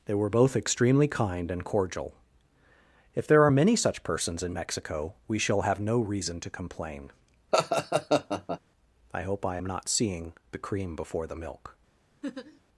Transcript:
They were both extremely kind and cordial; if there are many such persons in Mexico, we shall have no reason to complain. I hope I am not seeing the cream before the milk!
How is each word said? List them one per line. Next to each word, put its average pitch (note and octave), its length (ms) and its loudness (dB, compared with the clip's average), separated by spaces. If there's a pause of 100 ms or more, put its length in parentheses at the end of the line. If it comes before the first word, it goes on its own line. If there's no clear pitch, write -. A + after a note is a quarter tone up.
They G#2+ 100 -2
were G#2 140 2
both A#2+ 260 2
extremely C3 520 4
kind F2+ 440 -2
and F2+ 120 -4
cordial; F#2 520 -2 (960)
if - 140 -4
there D3+ 160 8
are D3 80 8
many D#3+ 260 6
such - 260 0
persons E2+ 400 -4
in F2+ 120 -4
Mexico, E2 720 -6
we G#2+ 140 0
shall G2+ 220 2
have G2+ 180 0
no A2 180 0
reason F#2+ 440 -2
to - 100 -10
complain. D#2 580 -10 (2000)
I F2+ 80 -4
hope F#2+ 240 -4
I F#2 120 -2
am F2+ 120 -6
not F#2 220 -6
seeing E2+ 460 -2 (180)
the - 60 -8
cream F#2+ 360 -4
before D#2+ 320 -6
the D#2+ 80 -10
milk! D#2 420 -12 (1000)